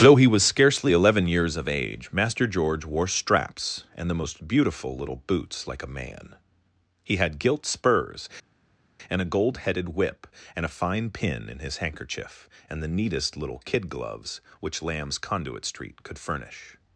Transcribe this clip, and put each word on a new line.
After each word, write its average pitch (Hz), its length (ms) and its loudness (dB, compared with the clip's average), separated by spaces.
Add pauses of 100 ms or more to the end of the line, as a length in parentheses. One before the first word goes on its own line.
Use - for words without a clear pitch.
Though 139 160 12
he 127 120 8
was 107 160 6
scarcely 135 500 4
eleven 95 340 6
years 85 300 2
of 71 100 -6
age, 62 420 -6
Master 113 380 0
George 80 380 0
wore 80 200 0
straps - 800 -2 (100)
and 85 160 -4
the 82 120 -2
most 78 280 -8
beautiful 107 480 0
little 65 300 -8
boots - 400 -4
like 65 160 -10
a 65 120 -12
man. - 420 -14 (680)
He - 120 -2
had 80 240 0
gilt 139 260 2
spurs, - 640 0 (800)
and 92 100 0
a 87 100 -4
gold 110 280 0
headed 90 300 -4
whip, 85 360 -4 (300)
and 82 100 -4
a - 140 -8
fine 104 320 -2
pin 58 400 -6
in 64 80 -14
his 71 180 -8
handkerchief, - 720 -10 (220)
and 78 100 -6
the 78 80 -6
neatest 90 480 -2
little 67 280 -8
kid 107 260 -4
gloves 55 500 -10 (180)
which 80 220 -8
Lamb's 78 380 -6
Conduit 76 480 -6
Street - 360 -12
could - 140 -14
furnish. - 600 -12 (180)